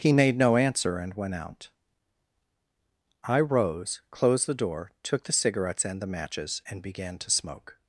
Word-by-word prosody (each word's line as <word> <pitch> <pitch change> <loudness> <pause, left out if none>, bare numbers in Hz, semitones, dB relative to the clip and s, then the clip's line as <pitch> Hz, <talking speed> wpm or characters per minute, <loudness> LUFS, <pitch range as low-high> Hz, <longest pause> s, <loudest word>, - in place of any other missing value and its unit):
"He 155 -2 +6
made 135 -2 +6
no 125 -2 +6
answer, 120 -9 +2
and 90 +1 -8
went 100 -2 -6
out. 80 -3 -12 1.6
I 130 +5 +3
rose, 115 - 0
closed 125 +1 +3
the 150 - 0
door, 135 - -5
took - - -2
the - - -9
cigarettes 95 0 +2
and 95 -1 -7
the 95 -2 -7
matches, 75 -2 -6
and 95 -3 -11
began 95 -2 -9
to - - -4
smoke. - - -1
100 Hz, 165 wpm, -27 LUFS, 90-130 Hz, 1.6 s, He